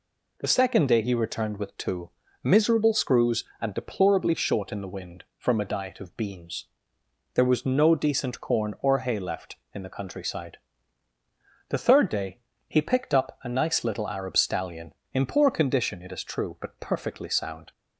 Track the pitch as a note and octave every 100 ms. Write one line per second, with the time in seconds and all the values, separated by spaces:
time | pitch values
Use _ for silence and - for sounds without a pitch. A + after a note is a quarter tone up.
0 | _ _ _ _ C3+ - B3+ A#3 C3 A#2
1 | A2 B2 A2+ - G#2+ G2+ G2+ - - F2+
2 | E2+ _ _ _ B2+ G3 G#3+ A3+ A3 A3
3 | - B2 A#2+ A2+ - _ A2 - - -
4 | G3 G3 D#3+ E3 - A2+ G2+ G#2 G2 F#2+
5 | F2+ F2+ - _ - A2+ G2+ G#2 F#2+ -
6 | F#2+ - G#2 F#2 E2+ - - _ _ _
7 | _ _ _ - B2+ B2 C3+ C3+ D#3 D#3
8 | D3+ C#3 B2+ - - A#2 G#2+ G2+ C#3 C3+
9 | B2+ G#2+ F2+ D#2+ - - _ G#2 F#2+ -
10 | G2 F#2+ F2+ F#2+ E2+ - _ _ _ _
11 | _ _ _ _ _ _ _ C3+ - C#4
12 | G#3+ G#2 G2 - _ _ _ D#3 - B3+
13 | - C3+ - _ B2+ B2 B2+ - A#2 G#2+
14 | G2+ G2 F#2+ - - G2 F#2 E2 E2+ _
15 | _ C3 C3+ C#4+ C#4+ - C#3 B2+ - F#2
16 | F2+ F#2 - - F#2+ - - _ - -
17 | A2 - E2+ - E2 D#2+ E2 _ _